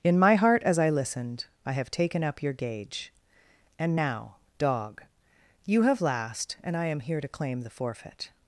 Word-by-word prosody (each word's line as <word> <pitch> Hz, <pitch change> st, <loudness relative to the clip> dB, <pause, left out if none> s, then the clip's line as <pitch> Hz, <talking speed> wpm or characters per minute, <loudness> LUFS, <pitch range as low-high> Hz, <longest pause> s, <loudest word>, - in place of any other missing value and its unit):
In 175 Hz, +1 st, +6 dB
my 190 Hz, +3 st, +9 dB
heart, 230 Hz, +2 st, +6 dB
as 180 Hz, -3 st, +3 dB
I 160 Hz, -1 st, +5 dB
listened, 125 Hz, -4 st, -3 dB, 0.2 s
I 135 Hz, -, -4 dB
have 135 Hz, -2 st, -4 dB
taken 170 Hz, -1 st, 0 dB
up 150 Hz, -2 st, -3 dB
your 145 Hz, -1 st, -1 dB
gage. 115 Hz, -6 st, -7 dB, 0.6 s
And 165 Hz, +1 st, 0 dB
now, 145 Hz, -9 st, -2 dB, 0.2 s
dog, 125 Hz, -8 st, -1 dB, 0.6 s
you 225 Hz, +3 st, +4 dB
have 270 Hz, +1 st, +4 dB
last 115 Hz, -8 st, -2 dB
and 175 Hz, -1 st, -3 dB
I 170 Hz, 0 st, -1 dB
am 150 Hz, -2 st, -2 dB
here 155 Hz, +5 st, -3 dB
to 140 Hz, -, -6 dB
claim 130 Hz, -3 st, -5 dB
the 115 Hz, -, -12 dB
forfeit." 120 Hz, -1 st, -8 dB
150 Hz, 185 wpm, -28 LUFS, 125-170 Hz, 0.6 s, my